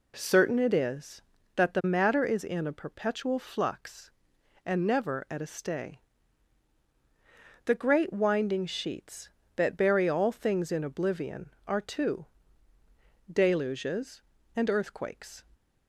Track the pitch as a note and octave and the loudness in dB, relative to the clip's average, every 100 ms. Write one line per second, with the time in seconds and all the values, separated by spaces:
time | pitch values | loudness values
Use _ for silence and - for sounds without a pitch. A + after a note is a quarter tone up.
0 | _ - - F#3 - A#3+ B3 F3 B2 C#3 | _ -12 4 4 6 2 2 2 0 -4
1 | - - _ _ _ - F3 F#3+ F3+ F3+ | -12 -20 _ _ _ 0 0 2 2 4
2 | G3 C#4 B3+ A3 - F3 D#3 D3 D3+ - | 4 2 0 -2 -2 -4 -4 -8 -14 -6
3 | A3 - B3+ B3+ - - D3 - - - | -6 -4 -4 -4 -4 -2 -2 -2 -16 -20
4 | - _ _ _ _ _ - F3+ F#3 C4 | -20 _ _ _ _ _ -4 -2 2 0
5 | G3 C3+ - D3+ D3+ - - D#3 A#2+ - | -2 -6 -6 -8 -8 -8 -6 -6 -8 -14
6 | _ _ _ _ _ _ _ _ _ _ | _ _ _ _ _ _ _ _ _ _
7 | _ _ _ - - - - A#3 B3 D4 | _ _ _ -20 -20 -6 0 2 4 4
8 | E4 G3+ G#3 G#3 G#3+ F#3+ F3+ - E3 G#2 | 4 2 2 4 2 0 -2 -4 -6 -6
9 | - - - _ _ - E3+ - F#3+ G3+ | -12 -18 -18 _ _ 0 0 4 4 4
10 | F3+ D#3 G#3 - A3 F#3+ E3+ E3 D3 C3+ | 4 2 0 0 -2 0 0 -2 -4 -2
11 | F#3 F3 C3 C#3 C#3 _ - G3+ - - | -2 -2 -6 -8 -14 _ -4 -4 -4 -2
12 | C4+ C#3 D#3+ _ _ _ _ _ _ _ | -2 -2 -8 _ _ _ _ _ _ _
13 | _ _ - F3+ F#3 F3 C3 C3+ C3+ F#3 | _ _ -4 2 4 4 -2 -4 -4 -4
14 | C4+ - _ _ _ - A3+ G#3 G3 - | -6 -16 _ _ _ -2 2 0 -2 -8
15 | - - - - _ _ _ _ | -10 -10 -18 -20 _ _ _ _